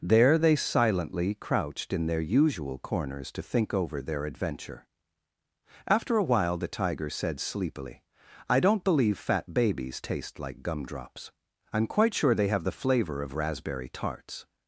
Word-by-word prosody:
There 115 - +7
they 160 -1 +6
silently 95 - +1
crouched - - -3
in 80 - 0
their 80 -1 0
usual 80 - +2
corners 70 0 -5
to - - -6
think 110 -3 -1
over 80 -7 -1
their 75 +1 -4
adventure. 75 -4 -7 1.0
After 225 +3 +3
a 210 - +4
while 105 - +2
the - - -3
Tiger 75 -1 -3
said - - -3
sleepily: 65 -3 -5 0.5
"I 125 - +6
don't 200 +4 +4
believe 130 - +3
fat - - -1
babies 80 - 0
taste - - -6
like 65 - -9
gumdrops. 75 -6 -7 0.4
I'm 110 +1 +2
quite 215 - +3
sure 140 -10 +4
they 105 -3 +2
have 100 -3 0
the - - -1
flavor 115 - 0
of 70 -1 -7
raspberry 70 -4 -4
tarts. - - -7
95 Hz, 155 wpm, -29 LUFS, -, 1.0 s, There